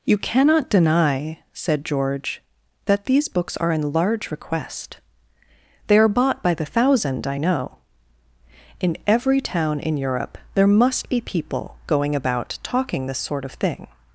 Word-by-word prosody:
"You 210 Hz, -, +4 dB
cannot 275 Hz, +7 st, +3 dB
deny," 160 Hz, -4 st, +2 dB
said 150 Hz, -3 st, -2 dB
George, 135 Hz, -2 st, -2 dB, 0.4 s
"that 200 Hz, 0 st, +1 dB
these 275 Hz, +3 st, +3 dB
books 180 Hz, -1 st, -3 dB
are 170 Hz, 0 st, 0 dB
in 150 Hz, -2 st, -1 dB
large 200 Hz, +3 st, 0 dB
request. 160 Hz, +1 st, -6 dB, 0.9 s
They 210 Hz, -, +6 dB
are 220 Hz, 0 st, +7 dB
bought 250 Hz, +5 st, +1 dB
by 175 Hz, -1 st, +2 dB
the 155 Hz, -, -4 dB
thousand, 205 Hz, -, +1 dB
I 140 Hz, 0 st, -2 dB
know. 150 Hz, -2 st, -2 dB, 1.0 s
In 175 Hz, -3 st, 0 dB
every 265 Hz, +5 st, +3 dB
town 155 Hz, -, -1 dB
in 155 Hz, 0 st, -2 dB
Europe 130 Hz, -2 st, -3 dB, 0.2 s
there 195 Hz, 0 st, +5 dB
must 235 Hz, +6 st, +3 dB
be 250 Hz, -, +1 dB
people 170 Hz, -8 st, -5 dB
going 145 Hz, -1 st, +1 dB
about 125 Hz, -3 st, -2 dB
talking 250 Hz, -, -2 dB
this 135 Hz, -1 st, -4 dB
sort 140 Hz, -2 st, -4 dB
of 135 Hz, -, -10 dB
thing." -, -, -3 dB
165 Hz, 155 wpm, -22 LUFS, 145-220 Hz, 1.0 s, are